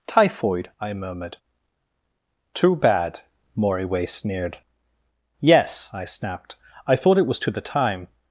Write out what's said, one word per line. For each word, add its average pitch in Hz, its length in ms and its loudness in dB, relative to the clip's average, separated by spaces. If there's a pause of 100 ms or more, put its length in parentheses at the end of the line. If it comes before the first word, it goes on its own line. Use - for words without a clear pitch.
"Typhoid," 101 720 2
I 107 140 -8
murmured. 92 440 -10 (1160)
"Too 180 220 2
bad!" 92 460 0 (340)
Moriway 92 500 -2
sneered. 90 540 -4 (800)
"Yes," 147 540 4
I 92 120 -8
snapped. - 500 -8 (320)
"I 131 80 6
thought 185 220 4
it 180 100 2
was 123 120 -2
to - 120 -2
the 101 100 -6
time. 101 460 -2 (240)